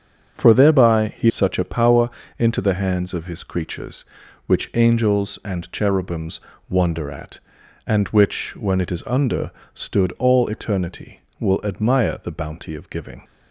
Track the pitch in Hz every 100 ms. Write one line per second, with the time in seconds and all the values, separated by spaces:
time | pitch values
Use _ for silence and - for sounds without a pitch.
0 | _ _ _ - 120 113 147 143 117 110
1 | 107 - 117 - 120 - - 120 120 120
2 | 117 - - - 117 110 95 92 98 90
3 | 90 87 85 82 - 87 78 - 55 -
4 | - - - _ - 92 - 117 117 117
5 | 110 101 101 - 104 90 85 - 104 98
6 | 90 82 80 - - - _ 92 87 82
7 | 71 71 - - _ _ - _ - 107
8 | 98 107 101 - - - 107 92 90 87
9 | - 127 135 82 90 - - - - 107
10 | 92 - 127 127 120 107 - 98 90 -
11 | - - _ _ 107 95 104 90 107 131
12 | 92 - - 80 78 80 - 76 - 85
13 | 71 62 - _ _